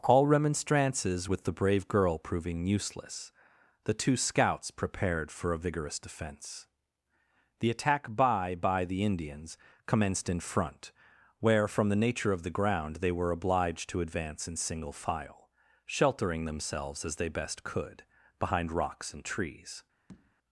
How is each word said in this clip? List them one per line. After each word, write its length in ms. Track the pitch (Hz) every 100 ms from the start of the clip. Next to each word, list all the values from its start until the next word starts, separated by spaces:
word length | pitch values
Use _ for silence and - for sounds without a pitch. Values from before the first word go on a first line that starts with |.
All 220 | - 127
remonstrances 1040 | 143 147 151 147 - 147 135 131 95 90 92
with 160 | 92
the 100 | -
brave 360 | 87 98 101 -
girl 300 | 104 90 80
proving 460 | - 90 85 82 90
useless, 680 | 101 - - - - - _ _ _ _ _
the 120 | -
two 220 | 107 - 123
scouts 540 | - - 110 80 -
prepared 640 | - 95 - 98 82 76
for 200 | - 87
a 60 | 85
vigorous 400 | 87 82 73 -
defense. 720 | - - 80 71 - - - _ _ _ _ _ _ _ _ _
The 120 | 113
attack 360 | 113 151 143 -
by 460 | 110 131 107 90
by 300 | 87 95 92
the 180 | 90 95
Indians 560 | 104 90 76 71 82 - - _ -
commenced 420 | 113 101 92 -
in 100 | 87
front, 540 | - - 85 - - _ - _ _ _
where 260 | 113 107 104
from 220 | - 104
the 80 | 101
nature 340 | 117 120 107
of 140 | 92
the 120 | 87 82
ground 400 | 101 90 78 80
they 140 | 90
were 220 | 87 87
obliged 560 | 85 92 90 87 82 -
to 120 | 92
advance 460 | 82 87 78 76 -
in 80 |
single 380 | 80 - 80 78
file, 580 | - - 80 69 - _ _ _ _
sheltering 600 | - - 147 - 98 80
themselves 600 | 80 78 - 76 71 71
as 120 | 85 -
they 120 | 82
best 360 | 76 76 -
could, 400 | - - 73 - - _ _ _
behind 320 | 87 90 85
rocks 420 | 85 76 - -
and 120 | 73
trees. 580 | - - 82 - - - _ _ _ - _ _ _